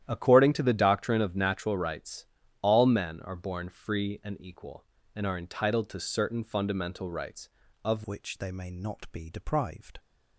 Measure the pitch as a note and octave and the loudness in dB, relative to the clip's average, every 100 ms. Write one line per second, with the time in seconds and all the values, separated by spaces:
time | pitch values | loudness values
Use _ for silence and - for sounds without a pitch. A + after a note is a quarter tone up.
0 | - A2+ - B2+ C#3 D3 B2+ G#2+ G2+ G2+ | -8 -2 8 8 8 4 2 4 4 4
1 | - A2+ G2+ F#2 F#2+ F#2+ G#2+ G2 E2 D#2 | 2 0 0 0 0 0 -2 -2 -2 -6
2 | - - - _ _ _ G2+ A2 B2+ A2 | -12 -16 -18 _ _ _ 4 6 6 4
3 | E2+ D#2+ F2 F2+ F#2+ F2+ F2 - - G#2 | 0 -8 -12 -8 -6 -6 -8 -12 -4 -2
4 | G2+ G2+ G#2 G2+ F2+ - C#2+ C#2+ _ _ | -2 -6 -10 -10 -12 -14 -16 -16 _ _
5 | _ G#2 G2+ F2+ F2 - G#2+ A2+ G#2+ F#2+ | _ -6 -4 -4 -8 -2 0 0 -2 -10
6 | - - G#2+ A#2 A2 G#2 G2+ G2 F2 F2 | -6 -2 -2 -2 -4 -2 0 -2 -4 -6
7 | F#2 E2 C2+ - - _ _ _ G#2+ A2 | -6 -6 -8 -12 -20 _ _ _ -2 -2
8 | G#2 G2+ - - F#2+ F#2 F2+ F2+ G#2 - | -4 -8 -10 -8 -8 -6 -8 -6 -6 -8
9 | - F2 D#2+ - - D3+ G#2 - - - | -10 -12 -10 -8 -2 -2 -2 -8 -18 -20
10 | _ _ _ | _ _ _